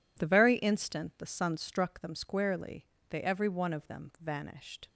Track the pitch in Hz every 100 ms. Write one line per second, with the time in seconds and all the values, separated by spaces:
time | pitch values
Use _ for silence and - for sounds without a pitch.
0 | _ - 156 190 240 247 208 208 - 151
1 | 170 - 170 - 175 160 - - 180 -
2 | 170 156 - 196 202 175 - 156 _ _
3 | _ 156 - 190 208 180 180 151 - -
4 | 156 _ 160 147 147 139 - - -